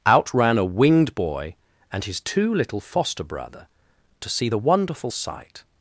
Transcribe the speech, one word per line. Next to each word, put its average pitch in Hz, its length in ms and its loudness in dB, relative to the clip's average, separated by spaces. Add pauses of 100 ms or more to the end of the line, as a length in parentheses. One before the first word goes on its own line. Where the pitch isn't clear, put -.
Out 123 280 4
ran 117 240 4
a 98 80 2
winged 135 500 4
boy 76 400 -4 (360)
and 95 120 -6
his 95 160 -10
two 214 340 -2
little 120 260 -2
foster - 440 -4
brother, 67 440 -12 (520)
to - 100 -12
see 120 200 -4
the 110 100 -2
wonderful 160 540 -2
sight. - 540 -12 (180)